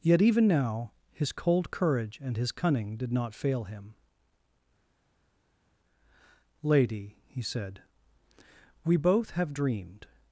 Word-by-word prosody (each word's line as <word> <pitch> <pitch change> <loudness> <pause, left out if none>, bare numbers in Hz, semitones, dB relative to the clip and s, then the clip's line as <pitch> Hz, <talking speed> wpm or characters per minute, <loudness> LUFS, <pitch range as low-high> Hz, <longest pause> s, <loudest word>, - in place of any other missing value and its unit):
Yet 170 +2 +6
even 225 +1 +6
now 120 - 0 0.2
his 150 -3 -2
cold 175 +1 +1
courage 125 - -1
and 130 -3 -5
his 120 +1 -1
cunning 115 - -1
did 125 0 -5
not 120 -3 -2
fail 130 -4 -2
him. 105 +1 -13 2.7
"Lady," 115 -9 +2
he 130 - -8
said, 100 -3 -6 1.0
"we 170 +1 +4
both 180 +7 +3
have 170 -4 -2
dreamed. 105 -9 -4
125 Hz, 115 wpm, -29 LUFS, 110-170 Hz, 2.7 s, Yet